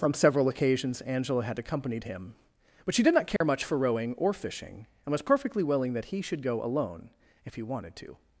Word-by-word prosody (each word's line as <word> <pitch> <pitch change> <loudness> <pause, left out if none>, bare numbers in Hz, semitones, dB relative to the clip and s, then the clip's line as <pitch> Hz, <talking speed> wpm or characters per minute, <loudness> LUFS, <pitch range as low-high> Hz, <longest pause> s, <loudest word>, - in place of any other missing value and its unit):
From 150 -2 +2
several 145 -4 +5
occasions 130 -1 +1
Angela 130 -1 -1
had 115 +1 -5
accompanied 120 -3 -5
him, 95 -5 -10 0.5
but 185 - -1
she 240 - +6
did 325 - +7
not 315 - +4
care 205 -6 +1
much 135 -3 +2
for 155 - -1
rowing 120 -2 0
or 195 +4 +1
fishing 110 - -10 0.2
and 145 - -5
was 150 0 0
perfectly 270 -6 +2
willing 140 -6 +1
that 115 -2 -4
he 195 0 -5
should 175 -4 -5
go 120 -4 -2
alone 120 - -3 0.3
if - - -13
he - - -9
wanted 120 0 -8
to. - - -15
135 Hz, 215 wpm, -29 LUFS, 120-155 Hz, 0.5 s, did